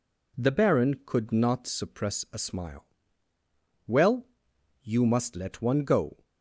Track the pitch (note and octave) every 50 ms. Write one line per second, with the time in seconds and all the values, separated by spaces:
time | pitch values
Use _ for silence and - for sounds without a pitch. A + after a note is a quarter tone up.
0 | _ _ _ _ _ _ _ - A#2+ C3+ C3+ E3+ A3 G#3 E3 B2+ A#2+ C3+ C#3+ -
1 | _ - - B2 A2 G#2+ A2 A2 A#2 A#2+ B2 B2+ - - - - G#2 - _ -
2 | A2 G2+ - - - _ - G#2 - - - F#2 F2+ E2 C#2+ C#2 _ _ _ _
3 | _ _ _ _ _ _ _ _ _ _ _ _ _ _ _ _ _ - G#2+ C3+
4 | E3 G3+ B3 B3+ - _ _ _ _ _ _ _ _ _ _ _ _ G2+ A2 A#2+
5 | B2 A2+ A#2 B2 A#2+ - - F2 F#2 F#2+ - - A2 A#2+ C3 D3 C#3+ C3+ D3 G#2+
6 | D#2+ B1 - _ _ _ _ _